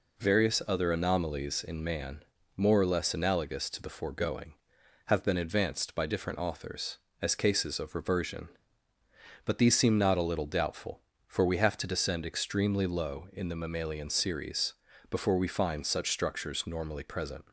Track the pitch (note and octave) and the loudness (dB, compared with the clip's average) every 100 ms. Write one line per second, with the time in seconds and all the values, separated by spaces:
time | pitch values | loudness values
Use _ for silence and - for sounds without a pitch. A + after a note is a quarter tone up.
0 | _ _ G2+ G2+ A2 - - F#2 F2 E2+ | _ _ 4 4 4 0 -2 0 2 2
1 | F2 F#2 D#2+ D2 C#2+ - - D#2+ E2 D#2+ | 2 2 2 -4 -4 -6 -6 -6 -4 -4
2 | C2+ D2+ - _ _ - G2+ G#2+ F#2 F2 | -6 -10 -16 _ _ 0 4 6 4 2
3 | - E2+ F2+ F2+ D2 C2+ - - - - | 0 0 0 0 -2 -6 -6 -8 -10 -8
4 | D#2 C#2 E2+ C#2 - - _ _ _ _ | -8 -4 -4 -4 -10 -18 _ _ _ _
5 | - G2+ - F2+ E2 G#2 F2+ C#2 - - | 0 2 2 0 0 0 0 -2 -6 -2
6 | D#2+ G2 - - F2 - - - - - | -2 -2 -4 -4 -4 -4 -10 -8 -8 -10
7 | _ _ F2 - G#2+ G2 D2+ - D2+ E2 | _ _ -2 2 2 2 -2 -6 -6 -6
8 | - F2+ D#2+ - E2 - _ _ _ _ | 0 0 0 -8 -12 -16 _ _ _ _
9 | _ _ - - - - A#2+ - A#2+ G#2+ | _ _ -20 -8 -4 4 6 8 6 6
10 | G2 F#2 E2+ D#2+ D2 F2+ D#2 - - - | 4 4 2 0 0 0 -2 -4 -12 -12
11 | _ _ _ - F2+ F#2 G#2 - F#2 F#2 | _ _ _ 2 2 4 2 2 -4 -2
12 | - E2+ E2 - - G2+ G2+ G2 F#2+ F2 | 0 -2 -4 -6 -2 2 2 2 2 0
13 | D2+ C#2+ F#2 - F2+ E2+ E2 E2 D#2+ D2+ | -2 -4 -10 -6 -4 -4 -4 -2 -4 -4
14 | D2+ - G2 D#2 - - - - _ - | -2 -2 0 -2 -4 -4 -4 -6 _ -20
15 | - A2+ - F#2 F#2 - F#2 D2+ D2 F2+ | -6 -2 2 2 2 0 0 0 -2 -2
16 | - - E2 - D#2 C#2 - E2 D#2+ D2 | -2 -2 -2 -2 -6 -6 -6 -6 -4 -6
17 | - F#2 D2 C2 - | -6 -6 -6 -8 -12